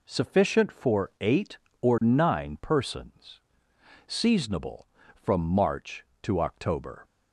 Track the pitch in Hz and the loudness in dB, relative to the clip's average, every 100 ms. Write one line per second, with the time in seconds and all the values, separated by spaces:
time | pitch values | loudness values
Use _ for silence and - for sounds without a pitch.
0 | _ - 123 190 196 220 202 - 131 104 | _ -4 0 2 4 2 0 -2 0 0
1 | 92 _ 98 151 208 - _ _ 123 117 | -2 _ 0 0 -2 -16 _ _ 0 2
2 | 113 131 170 87 73 76 - 156 - 65 | 2 4 2 0 -6 -12 -2 -2 -2 -12
3 | - _ - - _ _ _ _ _ - | -14 _ -20 -20 _ _ _ _ _ -20
4 | _ - 233 220 113 87 65 55 _ _ | _ -2 2 2 0 -6 -6 -12 _ _
5 | - _ - 95 82 95 87 71 - - | -20 _ -2 0 2 2 2 -2 -10 -18
6 | _ _ - 92 76 _ 104 78 64 58 | _ _ -4 -2 -2 _ -4 -4 -6 -18
7 | - _ _ | -20 _ _